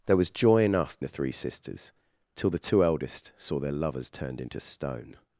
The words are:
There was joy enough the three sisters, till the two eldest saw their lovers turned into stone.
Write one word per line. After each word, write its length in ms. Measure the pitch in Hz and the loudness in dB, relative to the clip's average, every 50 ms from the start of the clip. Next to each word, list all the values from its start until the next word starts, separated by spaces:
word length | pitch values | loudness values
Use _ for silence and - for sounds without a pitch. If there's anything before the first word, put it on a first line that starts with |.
| _ | _
There 120 | - 98 | 4 4
was 120 | 90 90 - | 4 4 2
joy 340 | - - 123 113 113 113 110 | 2 4 6 6 6 6 6
enough 360 | 101 98 90 78 69 - _ | 4 4 2 0 -2 -6 _
the 60 | 67 | -10
three 240 | 67 - - 69 65 | -10 -6 -4 -4 -4
sisters, 600 | - - - 71 - - - - 50 - - - _ _ _ _ _ _ _ _ _ | -4 -4 -6 -6 -8 -8 -10 -12 -12 -12 -12 -14 _ _ _ _ _ _ _ _ _
till 140 | - - | -2 -2
the 100 | 98 85 | 0 0
two 260 | 87 - - 117 98 90 | 0 0 2 4 6 6
eldest 480 | 82 82 69 71 - - - - - _ | 4 4 0 -4 -8 -8 -12 -12 -12 _
saw 240 | - - - 82 71 | -12 -8 -4 -4 -2
their 120 | 69 71 | -2 -2
lovers 380 | 71 73 80 78 65 64 62 - | -2 -2 -2 -2 -4 -6 -10 -10
turned 300 | - - 78 65 64 64 | -10 -8 -8 -8 -6 -8
into 200 | 64 60 - 58 | -8 -8 -8 -8
stone. 560 | - - - - 71 69 64 58 52 - - - _ _ _ | -8 -10 -8 -6 -6 -6 -6 -8 -10 -16 -20 -20 _ _ _